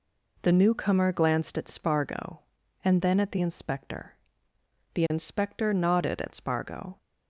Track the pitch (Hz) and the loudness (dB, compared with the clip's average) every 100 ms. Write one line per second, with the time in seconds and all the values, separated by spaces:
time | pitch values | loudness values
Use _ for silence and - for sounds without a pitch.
0 | _ _ _ _ 180 180 202 226 - 190 | _ _ _ _ 2 6 4 2 0 2
1 | 185 180 160 160 156 - - - 165 151 | 2 2 2 2 0 -4 -6 -4 0 0
2 | 143 - - 160 _ _ _ _ 190 180 | -2 -6 -10 -12 _ _ _ _ 0 2
3 | 180 190 202 185 175 - - 139 _ - | 2 2 0 -2 -2 -4 -6 -8 _ -12
4 | - _ _ _ _ _ _ _ _ - | -12 _ _ _ _ _ _ _ _ -2
5 | 165 160 - - 202 - 214 196 170 180 | 0 0 -2 -2 -4 -2 -2 2 2 2
6 | 170 - - - - 123 - - 180 185 | 0 -4 -6 -6 -6 -6 -6 -10 -10 -14
7 | _ _ | _ _